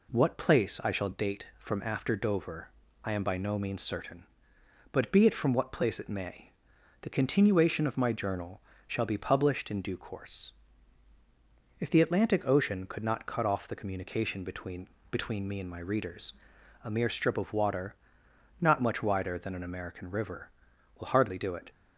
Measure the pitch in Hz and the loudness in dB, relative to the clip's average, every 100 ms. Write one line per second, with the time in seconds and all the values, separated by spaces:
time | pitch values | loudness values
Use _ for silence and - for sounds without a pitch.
0 | - 117 123 - - 143 98 - 110 - | -2 2 2 2 4 4 4 -2 -2 -2
1 | 101 - 104 101 - - - 104 110 107 | -2 -2 -4 -4 -12 -18 -4 -4 -2 -4
2 | - 104 110 101 - 80 - - _ _ | -2 -2 0 -2 -4 -12 -14 -20 _ _
3 | - 104 98 92 101 104 101 98 - 87 | -4 -2 0 0 -2 -2 -2 -2 -4 -4
4 | - 87 - _ _ _ _ _ - 135 | -8 -18 -20 _ _ _ _ _ -4 -2
5 | 127 196 214 - 143 123 - - 120 - | 4 6 6 4 2 2 0 -2 -2 -2
6 | - 101 92 - - _ _ _ _ _ | -6 -6 -6 -10 -20 _ _ _ _ _
7 | - - 135 202 208 185 165 - 147 131 | -4 0 2 6 6 8 4 2 -2 2
8 | 123 113 101 90 87 92 _ - _ - | 0 0 -2 -4 -6 -12 _ -20 _ -4
9 | 110 104 - 139 143 127 - 104 98 90 | -2 -2 2 4 4 0 -4 -6 -4 -8
10 | - - - - - - _ _ - _ | -10 -14 -8 -8 -8 -14 _ _ -20 _
11 | _ - _ _ _ _ _ _ - 160 | _ -20 _ _ _ _ _ _ 2 4
12 | 165 180 226 185 - 143 - 95 95 - | 6 4 4 2 4 4 4 -4 -6 -4
13 | 110 110 - - 107 101 - 110 98 92 | -2 -2 -4 -2 0 0 -4 -8 -6 -6
14 | 90 113 110 98 92 - 95 90 90 - | -4 -2 -2 -4 -8 -8 -8 -8 -10 -20
15 | - 120 - 107 98 98 92 87 87 107 | -6 -6 -2 -4 -2 -4 -6 -8 -2 -2
16 | 90 - - - - - - - 117 110 | -2 -6 -8 -8 -20 -20 -20 -14 -4 0
17 | 117 - 131 117 95 107 104 95 98 - | 0 2 0 0 -2 0 0 0 -6 -12
18 | _ _ _ _ _ - 170 147 120 - | _ _ _ _ _ 0 2 4 2 2
19 | 107 95 92 87 95 92 87 90 87 - | 0 0 0 -4 -6 -6 -6 -6 -8 -10
20 | 90 101 98 90 - _ _ _ _ - | -6 -4 -4 -8 -14 _ _ _ _ -14
21 | - 131 123 92 101 85 - _ _ | 2 4 4 0 -4 -4 -10 _ _